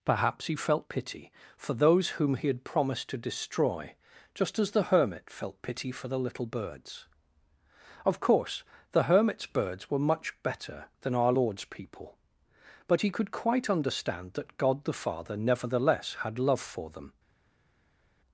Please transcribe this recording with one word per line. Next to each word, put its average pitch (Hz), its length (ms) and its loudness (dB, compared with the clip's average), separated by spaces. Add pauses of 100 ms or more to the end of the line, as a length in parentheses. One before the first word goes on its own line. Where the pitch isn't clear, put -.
Perhaps 117 440 2
He 160 80 -2
felt - 360 0
pity - 440 -8 (240)
for - 180 -4
those 165 360 6
whom 139 240 2
He - 120 -2
had 127 160 0
promised 135 480 -2
to 131 60 -6
destroy, 113 760 -2 (400)
just - 240 -2
as 202 120 2
the 208 140 2
hermit 120 440 2
felt - 320 -10
pity 127 300 -6
for - 160 -10
the 131 120 -2
little 123 280 -4
birds. 95 600 -8 (1000)
Of - 160 2
course - 420 2 (300)
the 143 120 4
hermit's 196 400 4
birds 95 460 -2
were 143 80 0
much 151 340 0 (100)
better - 440 -6 (160)
than 123 120 -2
our 123 180 4
Lord's 120 340 2
people, - 540 -14 (680)
but 170 160 4
he 202 80 2
could 196 220 -2
quite 247 400 -2
understand 120 640 -2
that - 240 -8
God 135 260 2
the - 80 -2
Father 87 460 -6
nevertheless 120 800 0
had - 180 -6
love 131 220 2
for 80 300 -10
them. 78 240 -16 (1200)